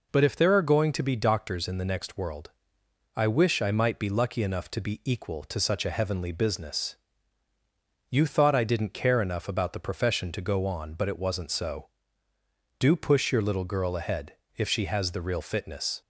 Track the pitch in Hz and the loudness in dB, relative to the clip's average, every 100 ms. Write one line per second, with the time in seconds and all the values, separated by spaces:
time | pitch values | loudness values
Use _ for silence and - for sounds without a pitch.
0 | _ 139 143 - 175 202 151 151 156 143 | _ 4 4 4 4 4 4 4 4 0
1 | 135 123 113 107 - 90 90 92 92 92 | -2 2 2 2 -2 -4 -4 -2 -2 -2
2 | - - 87 76 - _ _ _ _ _ | -6 -6 -6 -6 -12 _ _ _ _ _
3 | _ - 110 117 175 - 101 107 117 - | _ 0 2 4 2 2 0 2 2 0
4 | 101 101 120 - 98 92 - - 98 107 | -2 0 0 0 -2 -2 -4 -6 -6 -6
5 | - 123 - 80 - 101 - 101 92 85 | -4 -4 -4 -10 -6 -4 -2 -2 -2 -2
6 | 101 95 87 82 110 90 76 - - - | -2 -2 -4 0 -2 -2 -6 -8 -8 -12
7 | _ _ _ _ _ _ _ _ _ _ | _ _ _ _ _ _ _ _ _ _
8 | _ 127 156 - 147 135 110 117 107 - | _ 0 2 4 4 4 2 0 0 0
9 | 127 123 95 87 - 95 90 87 - 92 | 2 2 0 -2 -4 -2 -2 -4 -8 -2
10 | 120 - 90 85 92 98 95 85 76 82 | 0 0 -4 -6 -2 0 0 -4 -8 -4
11 | 98 92 92 90 82 - 82 73 - _ | -2 0 -2 -4 -6 -4 -4 -6 -12 _
12 | _ _ _ _ _ _ _ _ 131 170 | _ _ _ _ _ _ _ _ 2 4
13 | - 143 - 120 101 95 90 95 90 90 | 4 2 4 2 2 0 -2 -2 -2 -2
14 | 82 85 73 _ _ - 107 - 90 104 | -4 -4 -6 _ _ -6 -2 -2 -2 -2
15 | 92 90 87 87 - 107 - 73 - - | -2 -4 -4 -4 -2 -6 -4 -8 -8 -8